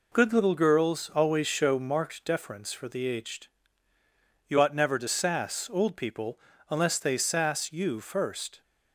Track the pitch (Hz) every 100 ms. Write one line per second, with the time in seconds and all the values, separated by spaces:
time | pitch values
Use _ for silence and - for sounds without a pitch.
0 | _ - 240 233 196 160 160 151 165 160
1 | - 151 156 156 147 - 147 131 131 147
2 | 156 - - 165 - 104 107 - 123 127
3 | 127 120 113 - - _ _ _ _ _
4 | _ _ _ _ _ 143 143 147 147 131
5 | 120 - 175 165 104 - - 185 214 180
6 | 117 - 110 - _ _ _ 156 170 -
7 | 151 127 - 170 156 139 - 156 190 110
8 | - 196 139 - - - _ _ _